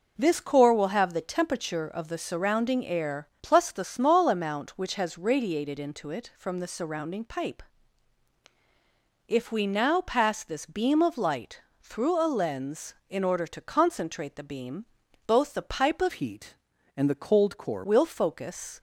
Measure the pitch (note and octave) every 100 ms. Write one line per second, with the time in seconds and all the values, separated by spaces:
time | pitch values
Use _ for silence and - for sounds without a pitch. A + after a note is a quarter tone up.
0 | _ - C#4+ E4+ - C#4 A#3+ A3+ G3 G#3
1 | F#3 E3 - - E4 A3+ - E3 D#3 -
2 | D#3 E3 - E3+ G3 A3 A#3 B3+ - F3
3 | D3+ C#3+ - _ - D#4+ - - F3+ -
4 | C4+ F4 E4 F3+ D#3+ D3 C#3 - F#3+ -
5 | F3 E3 F#3+ C#4 A3 D#3 C#3+ C#3+ C#3+ D3+
6 | C#3+ F3+ - _ - F3+ F3+ - E3 D#3
7 | D3+ G3 A3+ - D#4+ - - _ _ _
8 | _ _ _ _ _ _ _ _ _ _
9 | _ _ _ A3+ - A3 G3+ G3+ B3+ F4+
10 | - B3+ A3 D#3 - D#3 - G3+ A#3+ D4+
11 | E4+ B3+ F3 C3+ G2+ - _ _ - -
12 | C4+ F4+ D#4+ B3 E3+ C3+ C3+ D#3 - -
13 | _ G3 F#3 F3+ D#3+ - - D4 F4 -
14 | - - C#3+ - C#3+ C#3 B2 D#3 A#3 _
15 | _ _ - A#3 D4 - - - C4+ D#4+
16 | F4+ - B2 G#2 - _ _ _ _ -
17 | C#3+ C#3 - G#3 G3+ - - G#2 F#3 G#3+
18 | E4 - F3+ - C#3 - - -